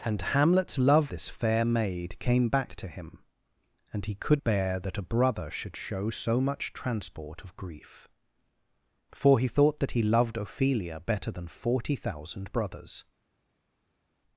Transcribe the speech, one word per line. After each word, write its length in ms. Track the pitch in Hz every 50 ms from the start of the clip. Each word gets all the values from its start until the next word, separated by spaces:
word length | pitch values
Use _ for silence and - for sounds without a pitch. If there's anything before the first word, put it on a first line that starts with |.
| -
And 160 | 117 107 101
Hamlet's 600 | - - - 139 147 165 180 185 - - - 131
love 300 | 127 131 147 156 151
this 240 | 135 90 80 - -
fair 340 | - - - 110 110 113 117
maid 540 | 117 117 117 110 101 90 87 87 90 - -
came 320 | - 123 123 127 123 113
back 240 | 131 139 127 - -
to 120 | - - 87
him, 360 | - - 82 80 - - _ _ _ _ _ _ _ _ _ _ _ _ _ _ -
and 100 | 104 95
he 100 | 107 101
could 280 | - - - 151 143 _
bear 360 | 117 107 98 95 95 92 92
that 200 | 90 95 - -
a 100 | 92 -
brother 400 | 117 117 127 131 110 - 82 73
should 260 | - - - 101 -
show 360 | - - - 107 95 101 110
so 280 | 110 - - 113 113 127
much 320 | 135 135 139 _ - -
transport 720 | _ - - 127 117 107 - - - - 76 76 78 -
of 160 | - 90 -
grief, 500 | - 98 90 80 71 - - - - - - _ _ _ _ _ _ _ _ _ _ _ _ _ _ _ _ _ _ _ _
for 280 | - - - 139 139 117
he 80 | 131
thought 320 | 120 - 143 143 151 - -
that 140 | 139 - -
he 100 | 120 107
loved 340 | 107 110 117 123 117 110
Ophelia 600 | 104 104 - - - 135 135 135 113 90 85 80 80
better 320 | - - 107 98 - 113
than 160 | 92 90 87
forty 480 | 82 - - - 120 123 123 - - 143
thousand 580 | - - 104 82 76 78 - - 92 95 -
brothers. 540 | - 123 107 92 - 78 71 - - - - _ _ _ _ _ _ _ _ _ _ _ _ _ _ _ _ _ _ _ _ _ _ _ _ _ _